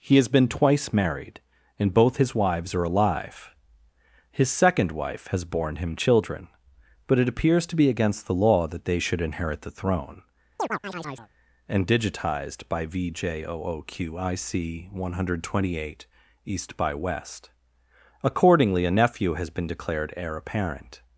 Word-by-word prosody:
He 140 - +5
has 135 -3 +7
been 130 -3 +6
twice 140 +3 +3
married, 90 -10 -1 0.4
and 100 -2 +1
both 115 +4 +6
his 135 -3 +2
wives 90 -4 0
are 90 -1 0
alive. 100 +3 -1 0.8
His 135 -2 +2
second 175 - +4
wife 75 - -7
has 95 -2 -3
borne 80 -2 -4
him 85 -1 -6
children, 115 -1 +2 0.6
but 135 - +4
it 125 - +4
appears 165 +7 +2
to 170 - -7
be 150 -4 +6
against 110 -3 0
the - - -2
law 95 -2 +4
that 85 - -11
they 90 -1 0
should 85 +1 -1
inherit 80 -1 -4
the - - -10
throne, 95 -2 -4 1.5
and 100 -2 0
Digitized 115 -3 -1
by 80 -1 -3
VjOOQIC 85 +1 -5
one 90 -2 -6
hundred 90 -3 -3
twenty 95 -4 -2
eight 75 0 -9 0.4
EAST - - -7
BY - - -1
WEST - - -7 0.7
accordingly 105 - +5
a 85 - +1
nephew 115 -3 +3
has 85 0 -6
been 85 0 -5
declared 80 -2 -5
heir 80 -3 -6
apparent. 85 -7 -6
90 Hz, 145 wpm, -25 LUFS, 85-115 Hz, 1.5 s, has